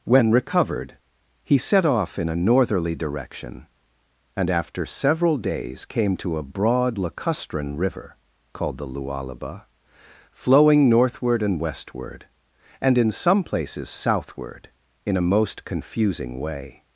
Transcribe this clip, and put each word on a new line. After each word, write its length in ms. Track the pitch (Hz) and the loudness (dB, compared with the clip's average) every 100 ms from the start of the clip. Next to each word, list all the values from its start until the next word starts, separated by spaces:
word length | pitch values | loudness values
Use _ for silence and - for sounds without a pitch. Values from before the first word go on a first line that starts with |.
When 280 | - 131 113 | 4 4 6
recovered, 640 | 117 - - 101 64 67 - _ _ _ _ | 2 2 -2 0 -4 -8 -16 _ _ _ _
he 140 | _ 139 | _ 0
set 280 | - 196 | 4 2
off 320 | 170 120 87 - | 2 0 -2 -2
in 100 | 82 | -2
a 80 | |
northerly 600 | 85 92 127 123 98 85 | 0 4 4 4 0 -2
direction, 720 | 82 78 71 65 - 62 64 - _ _ _ _ _ _ | -4 -4 -6 -10 -14 -14 -14 -20 _ _ _ _ _ _
and 140 | - 90 | -4 0
after 360 | 87 85 - | 0 -2 -6
several 520 | 78 - 135 160 170 147 | -6 -2 0 2 0 0
days 480 | 95 76 60 65 | -2 -4 -6 -12
came 320 | - 123 104 92 | -6 0 0 0
to 200 | 92 80 | -2 -4
a 60 | |
broad 540 | 71 95 107 123 127 101 | -4 0 0 2 0 -2
lacustrine 800 | 90 - - 156 - 80 71 73 | -4 -4 -4 -4 -4 -4 -4 -2
river, 400 | 92 - - - _ _ _ | -2 -4 -16 -20 _ _ _
called 240 | - 82 65 | -6 -6 -4
the 100 | 69 | -8
Lualaba, 800 | 65 67 69 65 62 65 95 - _ _ _ - - _ | -6 -6 -6 -6 -8 -10 -12 -18 _ _ _ -20 -20 _
flowing 580 | _ 127 135 151 147 135 | _ 4 6 8 6 6
northward 540 | 117 127 - 123 117 | 6 2 0 0 0
and 160 | 104 85 | 0 0
westward, 680 | 80 - - 64 60 60 - _ _ _ _ _ | -2 -6 -12 -10 -10 -12 -20 _ _ _ _ _
and 180 | 135 123 | 2 4
in 140 | 113 | 2
some 320 | - 175 202 | 2 2 2
places 460 | 170 95 71 - 67 | 2 -4 -4 -8 -8
southward, 800 | - 120 101 - - 60 - - _ _ _ | -4 -2 -2 -4 -12 -12 -12 -20 _ _ _
in 120 | - 95 | -2 0
a 40 | |
most 440 | 87 101 110 - | 2 2 0 -6
confusing 760 | - 82 - 117 107 82 64 64 | -6 -8 -6 -2 -2 -2 -8 -6
way. 440 | 76 73 67 - _ | -6 -8 -12 -18 _